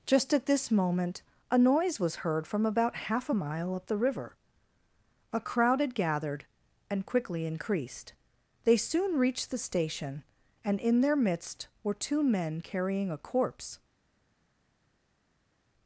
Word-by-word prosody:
Just 270 Hz, +2 st, +4 dB
at 285 Hz, -4 st, +3 dB
this 280 Hz, -3 st, +2 dB
moment 180 Hz, -3 st, +1 dB, 0.3 s
a 250 Hz, -, +4 dB
noise 290 Hz, +6 st, +5 dB
was 170 Hz, -3 st, -1 dB
heard 160 Hz, -1 st, -2 dB
from 210 Hz, +1 st, 0 dB
about 230 Hz, +2 st, +1 dB
half 235 Hz, +6 st, -3 dB
a 285 Hz, -, +2 dB
mile 170 Hz, -1 st, -2 dB
up 185 Hz, -, -8 dB
the 215 Hz, -, -1 dB
river. 255 Hz, +5 st, -1 dB, 1.0 s
A 225 Hz, -, 0 dB
crowd 245 Hz, +4 st, +3 dB
had 275 Hz, -4 st, 0 dB
gathered, 150 Hz, -7 st, -2 dB, 0.5 s
and 195 Hz, -1 st, -2 dB
quickly 190 Hz, -11 st, -1 dB
increased. 160 Hz, -, -4 dB, 0.5 s
They 230 Hz, +1 st, +7 dB
soon 330 Hz, -, 0 dB
reached 255 Hz, 0 st, +1 dB
the 255 Hz, -, -3 dB
station, 155 Hz, -6 st, -3 dB, 0.4 s
and 200 Hz, -1 st, 0 dB
in 235 Hz, +1 st, +4 dB
their 290 Hz, +2 st, +4 dB
midst 180 Hz, -10 st, -1 dB
were 205 Hz, -1 st, -1 dB
two 290 Hz, +8 st, -1 dB
men 175 Hz, -, +1 dB
carrying 190 Hz, +1 st, -2 dB
a 155 Hz, -, -5 dB
corpse. 250 Hz, +11 st, -3 dB
210 Hz, 145 wpm, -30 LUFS, 170-250 Hz, 1.0 s, They